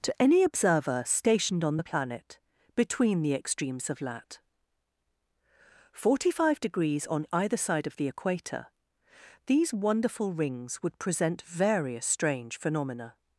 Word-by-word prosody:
To - - 0
any 310 +9 +7
observer 160 - +2
stationed 200 - +3
on 155 0 +1
the 165 - -2
planet, 135 -8 -6 0.4
between 230 - +2
the 145 -2 +1
extremes 130 -1 -3
of 150 - -5
lat. 120 -4 -9 1.5
Forty 275 - +2
five 320 -3 +2
degrees 160 -9 -1
on 155 -1 -2
either 195 +7 +1
side 160 -9 0
of - - -8
the 145 -2 -2
equator, 180 +5 -5 0.8
these 290 +2 +3
wonderful 215 -1 0
rings 130 -6 -5
would 175 -3 -4
present 170 -2 -1
various 170 - 0
strange 130 -7 0
phenomena. 130 -7 -4
165 Hz, 130 wpm, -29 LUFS, 140-220 Hz, 1.5 s, any